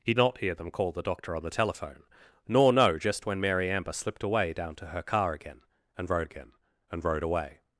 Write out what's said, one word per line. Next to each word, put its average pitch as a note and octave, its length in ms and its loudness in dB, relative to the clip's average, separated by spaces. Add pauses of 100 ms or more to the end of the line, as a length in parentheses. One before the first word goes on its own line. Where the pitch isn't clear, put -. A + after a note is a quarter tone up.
He A#2 140 0
not B2 220 4
hear F2+ 160 -2
them F2 160 -8
call F2+ 220 -2
the F2 100 -6
doctor F2+ 320 -4
on D#2+ 80 -6
the E2 80 -6
telephone, F2 520 -4 (440)
nor B2+ 260 8
know A2+ 240 6
just - 300 -2
when G2 140 -2
Mary F#2 280 2
Amber F#2 240 -2
slipped - 300 -6
away G2+ 300 0
down E2 240 -6
to F#2+ 100 -14
her E2+ 160 -6
car G2 300 0
again D2 280 -14 (360)
and F2+ 120 -8
rode E2+ 200 0
again D2 300 -12 (380)
and E2+ 120 -6
rode D#2+ 220 0
away. E2 360 -4 (200)